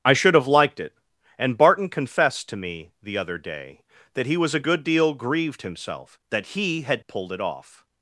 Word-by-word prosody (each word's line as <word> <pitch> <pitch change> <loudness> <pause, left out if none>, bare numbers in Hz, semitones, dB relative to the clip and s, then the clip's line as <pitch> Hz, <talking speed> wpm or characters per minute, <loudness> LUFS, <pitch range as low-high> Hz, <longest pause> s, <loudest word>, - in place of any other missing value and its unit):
I 130 - +7
should 185 +8 +5
have 150 -5 +6
liked 145 0 +5
it; - - -9 0.4
and 125 -1 -1
Barton 190 +5 +6
confessed 135 -8 -1
to - - -9
me 85 -3 -10
the 105 0 -7
other 85 -3 -5
day 70 -3 -13 0.3
that 130 - -3
he 155 +5 -1
was 165 -3 0
a 160 - +1
good 160 +2 0
deal 160 -1 +2
grieved 145 +3 -3
himself 90 -3 -11
that - - -3
he 180 -5 -3
had 145 - -3
pulled 95 -1 -9
it 95 - -8
off! - - -8
140 Hz, 200 wpm, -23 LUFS, 100-160 Hz, 0.4 s, I